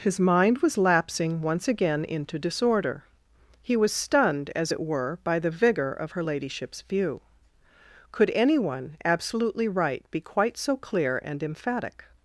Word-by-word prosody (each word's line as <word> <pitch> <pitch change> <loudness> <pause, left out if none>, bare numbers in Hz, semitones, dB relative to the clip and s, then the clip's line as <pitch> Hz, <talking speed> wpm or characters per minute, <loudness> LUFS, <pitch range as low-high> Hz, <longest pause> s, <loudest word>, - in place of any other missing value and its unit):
His 200 -3 0
mind 185 +6 +5
was 300 -10 +3
lapsing 165 -2 +2
once 160 +5 -2
again 175 - +1
into 160 0 -6
disorder; 205 +7 0 0.6
he 245 -2 0
was 215 -1 +3
stunned, 155 - +2
as 165 0 0
it - - -2
were, 155 -1 -3
by 170 0 +1
the 170 -1 0
vigour 165 - +2
of 155 +3 -8
her 175 -2 -4
ladyship's 140 -5 -6
view. 195 0 -3 0.9
Could 215 -3 +4
any 275 +8 +4
one 150 - -4
absolutely 225 +6 0
right 175 -10 -1
be 160 - -3
quite 205 +7 -1
so 275 -1 0
clear 165 - -2
and 145 0 -8
emphatic? 160 +11 -5
170 Hz, 155 wpm, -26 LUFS, 155-220 Hz, 0.9 s, mind